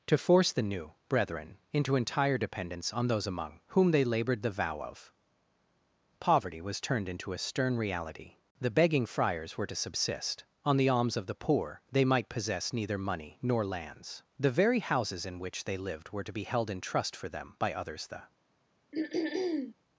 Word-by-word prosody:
To 155 - +6
force 180 +5 +7
the 125 - 0
new 95 -7 -5 0.2
'brethren' 80 +3 0
into 145 -2 +2
entire 135 +2 +2
dependence 90 -6 -4
on 120 +2 0
those 110 -3 +1
among 85 -4 -6
whom 185 -2 +6
they 150 -4 +6
labored 120 -1 +1
the 120 - 0
vow 85 -7 -2
of - - -12 1.1
Poverty 85 -3 +3
was 100 +4 -5
turned 110 -8 -1
into 90 +1 -6
a - - -6
stern 130 +3 0
reality; 90 -8 -4 0.2
the 125 -1 0
'Begging 155 -1 +5
Friars' 80 -6 -1
were - - -1
to - - -9
subsist - - -1 0.2
on 145 -1 +5
the 135 0 +5
alms 120 -3 +3
of 95 - -4
the - - -5
poor, - - 0
they 135 0 +5
might 130 -2 +3
possess 110 -1 -2
neither 105 -3 -1
money 90 -6 -5
nor 120 -3 +2
lands, 90 -6 -8 0.2
the 140 +1 +4
very 215 - +5
houses 115 - 0
in 90 -2 -7
which 90 0 -6
they 100 -2 -3
lived 95 -4 -7
were 100 -1 -5
to - - -10
be 105 -3 -5
held 115 -4 -1
in 95 -2 -6
trust - - -1
for - - -8
them - - -10
by - - +1
others. - - -7
The - - -12
110 Hz, 185 wpm, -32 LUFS, 90-130 Hz, 1.1 s, force